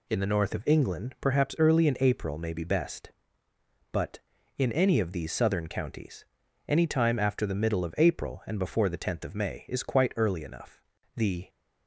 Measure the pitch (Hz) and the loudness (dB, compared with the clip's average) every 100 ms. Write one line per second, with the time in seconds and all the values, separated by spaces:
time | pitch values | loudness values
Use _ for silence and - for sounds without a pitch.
0 | _ 101 98 104 101 107 127 156 117 82 | _ -2 2 2 0 0 2 4 4 -2
1 | 117 - 139 135 135 - 160 160 160 123 | -6 -4 0 2 0 2 4 6 4 4
2 | 131 120 80 76 82 82 85 95 - - | 2 2 -2 -4 -4 -4 -2 -2 -2 -12
3 | - _ _ _ _ _ _ _ _ 98 | -16 _ _ _ _ _ _ _ _ -4
4 | 87 - _ _ _ - 127 143 196 139 | -4 -6 _ _ _ -4 -2 2 2 2
5 | 87 90 80 - 113 90 80 - 76 - | 2 -4 -4 0 2 0 -2 -6 -6 -8
6 | - - _ _ _ _ - 156 165 139 | -14 -18 _ _ _ _ -2 0 2 2
7 | 117 117 104 - 101 98 110 98 85 - | 2 2 0 0 -2 0 2 0 -2 4
8 | 170 - 65 65 - 104 92 - 101 82 | 2 4 -8 -8 -8 -4 -2 0 0 0
9 | - 85 78 98 98 62 - 127 - 135 | -4 -4 -6 -4 -4 -6 -6 -6 0 2
10 | 127 - 110 87 71 64 - _ _ _ | 2 2 0 0 -6 -12 -16 _ _ _
11 | _ - 107 90 - _ _ _ | _ -2 0 0 -8 _ _ _